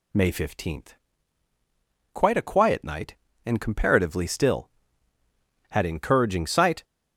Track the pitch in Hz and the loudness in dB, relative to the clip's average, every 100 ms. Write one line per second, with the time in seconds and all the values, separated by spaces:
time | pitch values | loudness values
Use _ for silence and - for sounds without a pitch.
0 | _ 104 92 - 76 - 90 73 - _ | _ 0 0 0 -8 -6 -8 -8 -12 _
1 | _ _ _ _ _ _ _ _ _ _ | _ _ _ _ _ _ _ _ _ _
2 | _ - 190 226 - 190 214 - - 76 | _ 0 0 0 0 2 2 0 -4 -8
3 | - - _ _ - 117 - 104 220 131 | -10 -14 _ _ -4 -2 -2 -2 2 4
4 | 87 90 87 - 135 69 - _ _ _ | 2 -2 -4 0 0 0 -6 _ _ _
5 | _ _ _ _ _ _ _ 107 90 80 | _ _ _ _ _ _ _ -2 -2 -4
6 | - 131 117 92 80 - 180 160 _ _ | 2 2 2 0 0 2 2 0 _ _
7 | _ | _